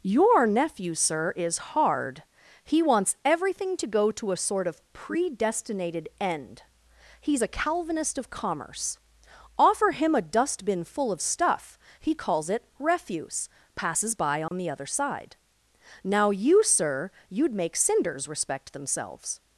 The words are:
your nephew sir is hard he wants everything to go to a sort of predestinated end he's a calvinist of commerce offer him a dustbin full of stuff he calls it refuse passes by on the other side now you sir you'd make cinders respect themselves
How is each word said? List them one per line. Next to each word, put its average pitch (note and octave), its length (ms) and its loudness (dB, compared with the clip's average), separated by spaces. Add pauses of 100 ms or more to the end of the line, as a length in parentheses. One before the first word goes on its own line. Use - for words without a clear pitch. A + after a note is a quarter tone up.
your D4 460 6
nephew G#3 480 0
sir D#3+ 400 0
is E3+ 240 -2
hard C#3+ 640 -2 (400)
he D#4+ 180 2
wants A#3 420 2
everything F4+ 540 0
to - 80 -4
go G#3 260 2
to G#3+ 200 -4
a F3 160 -2
sort F#3+ 180 -2
of E3 160 -6 (120)
predestinated G#3+ 1160 -4 (100)
end D3 440 -6 (580)
he's C#4+ 220 0
a G3+ 40 0
calvinist D#4+ 720 -4
of B3+ 140 -8
commerce - 680 -6 (600)
offer G4 320 6
him D4+ 240 2
a A3+ 80 2
dustbin F#3+ 600 0
full C4+ 260 -4
of E3+ 100 -4
stuff - 560 0 (220)
he D#4 160 -2
calls D#3 340 -2
it G#3+ 140 -2 (160)
refuse D4 720 -4 (260)
passes G3+ 400 -2
by D3+ 260 0
on E3+ 160 -4
the F3+ 120 -4
other C#3 180 -6
side - 480 -6 (680)
now G#3 260 4
you C4+ 320 6
sir D#3 480 0 (180)
you'd A#3+ 240 0
make E3+ 220 -2
cinders F3 540 0
respect D3 420 -6
themselves C3+ 680 -8 (180)